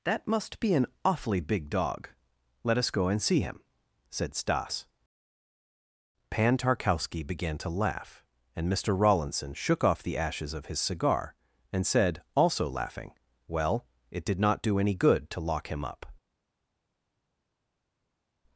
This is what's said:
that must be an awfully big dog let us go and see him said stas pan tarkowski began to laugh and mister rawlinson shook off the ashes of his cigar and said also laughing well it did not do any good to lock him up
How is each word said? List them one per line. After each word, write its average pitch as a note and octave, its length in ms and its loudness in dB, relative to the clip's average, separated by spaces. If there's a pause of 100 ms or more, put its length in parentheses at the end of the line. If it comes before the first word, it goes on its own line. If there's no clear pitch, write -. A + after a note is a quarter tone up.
that - 240 -4
must - 320 -4
be G#3+ 140 2
an C3 140 4 (180)
awfully A#2 360 2
big D#2 280 -2
dog E2+ 400 -2 (540)
let A#2 160 2
us A#2+ 100 -2
go F#2 180 2
and G#2 140 2
see E3+ 200 2
him D2+ 200 -8 (480)
said D2+ 240 -4
stas - 540 -4 (1400)
pan A#2 260 2
tarkowski F2+ 680 0
began D#2 360 -4
to E2 100 -4
laugh - 560 -4 (280)
and E2 140 -2
mister F#2+ 260 0
rawlinson F2 600 2
shook - 280 0
off F2 220 2
the C#2+ 140 -4
ashes D2+ 360 -4
of D2+ 120 -8
his D#2 140 -6
cigar F2+ 560 -2 (360)
and F#2 160 0
said F#2 340 2 (140)
also D3+ 320 2
laughing A#1 460 -6 (340)
well E2 380 0 (240)
it F2 160 -6
did F#2+ 160 0
not G#2 200 4
do G2+ 160 2
any G2+ 160 2
good F2 380 2
to - 80 -6
lock D#2+ 320 -2
him D2 140 -4
up - 260 -12 (2500)